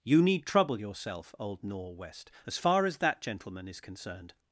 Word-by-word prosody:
"You 150 +7 +7
need 180 -2 +3
trouble 180 - +3
yourself, 90 -5 -9
old 100 -3 -9
Nor' 95 -3 -9
west, 90 0 -15
as - - -4
far 190 +2 +4
as 180 -7 -2
that - - +1
gentleman 95 -4 -9
is 90 - -12
concerned. 90 -3 -13
100 Hz, 185 wpm, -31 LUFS, 95-155 Hz, -, You